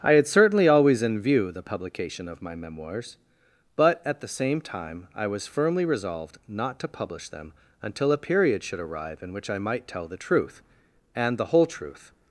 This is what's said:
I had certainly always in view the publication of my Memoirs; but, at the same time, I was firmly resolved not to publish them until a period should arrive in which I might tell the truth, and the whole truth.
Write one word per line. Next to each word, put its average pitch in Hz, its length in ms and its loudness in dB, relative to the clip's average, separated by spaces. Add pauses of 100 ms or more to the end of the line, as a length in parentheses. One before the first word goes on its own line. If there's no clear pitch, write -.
I 147 100 6
had 147 140 8
certainly 202 400 6
always 143 360 6
in 110 180 -2
view 110 300 2
the 87 100 -12
publication 90 640 -8
of 85 140 -14
my 85 140 -10
Memoirs; 82 640 -12 (580)
but, 160 280 4
at 143 160 -4
the 127 80 -12
same 135 320 -2
time, 87 540 -10
I 107 140 -4
was 101 180 -4
firmly 170 400 -2
resolved 90 640 -4
not 120 320 -6
to - 80 -8
publish 90 420 -10
them 78 240 -14 (300)
until 139 280 0
a 147 60 4
period 165 460 2
should - 160 -8
arrive 80 420 -8
in 90 100 -12
which 101 160 -10
I 101 120 -4
might 110 280 -4
tell 87 200 -8
the 87 100 -12
truth, - 460 0 (520)
and 120 220 -2
the 107 160 -2
whole 165 140 8
truth. - 460 -14 (160)